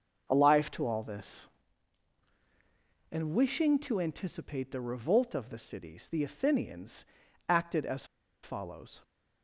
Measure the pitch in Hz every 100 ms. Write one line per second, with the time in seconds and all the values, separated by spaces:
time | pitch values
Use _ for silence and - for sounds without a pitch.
0 | _ _ _ 139 143 151 151 - 127 110
1 | 113 104 - - - _ _ _ _ _
2 | _ _ _ _ _ _ _ _ _ _
3 | _ 160 156 175 262 - 311 294 - 202
4 | 170 - 185 - - 139 131 131 120 123
5 | 120 214 247 147 117 113 - 101 85 80
6 | - 160 143 - 285 269 113 87 92 -
7 | - _ _ _ - 175 170 165 135 135
8 | - _ _ _ - 113 92 82 - -
9 | _ _ _ _